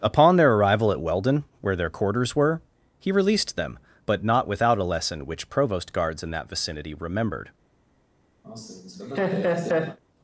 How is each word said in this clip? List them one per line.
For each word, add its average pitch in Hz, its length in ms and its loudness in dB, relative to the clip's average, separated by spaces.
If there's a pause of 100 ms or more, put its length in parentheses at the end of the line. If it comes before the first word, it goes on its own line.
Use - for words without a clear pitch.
Upon 156 340 6
their 143 180 6
arrival 104 360 4
at 71 100 -2
Weldon, 98 420 0 (180)
where 98 140 0
their 85 160 -2
quarters 110 440 -2
were, 156 280 2 (360)
he 190 120 -6
released 196 440 0
them, 71 220 -6 (280)
but 98 180 0
not 113 240 2
without 113 300 2
a 92 80 0
lesson 80 400 -4
which 78 240 -8
provost 107 420 -2
guards 82 320 -4
in 82 80 -6
that 78 160 -6
vicinity 76 460 -8
remembered. 82 580 -4 (2750)